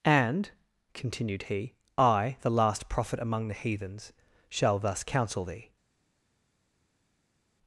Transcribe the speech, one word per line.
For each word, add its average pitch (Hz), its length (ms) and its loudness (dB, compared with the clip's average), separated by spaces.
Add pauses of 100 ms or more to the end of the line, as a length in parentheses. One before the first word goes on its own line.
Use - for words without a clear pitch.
"And," 147 460 4 (460)
continued 110 480 -4
he, 104 320 -4 (200)
"I, 120 440 4
the 123 100 0
last 113 380 2
prophet 120 320 -4
among 113 300 -4
the 104 60 -6
heathens, 104 580 -6 (360)
shall 104 300 2
thus 98 240 -2
counsel 110 420 -2
thee. 87 280 -10 (2000)